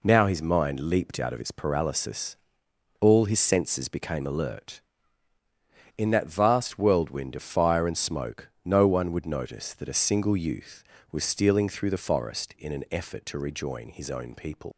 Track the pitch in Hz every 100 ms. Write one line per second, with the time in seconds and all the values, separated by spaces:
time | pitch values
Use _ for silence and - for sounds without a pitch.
0 | 104 113 101 85 82 87 73 67 78 92
1 | 85 - 62 60 60 - 78 73 78 -
2 | - - - - _ _ _ _ _ _
3 | 107 110 104 110 - 92 - - 64 -
4 | - 80 69 73 69 50 - - _ _
5 | _ _ _ _ _ _ _ _ - -
6 | 107 107 78 90 107 123 - - 104 90
7 | 76 67 67 67 - - 85 85 85 82
8 | - 78 60 - - _ 87 98 101 90
9 | 87 85 80 71 62 53 - - - 65
10 | - 104 101 98 80 52 - - _ -
11 | _ 76 - - 101 101 101 - 101 92
12 | - 73 57 - - - 76 71 - 85
13 | - - - 73 71 73 73 62 58 -
14 | 69 64 60 - 76 78 -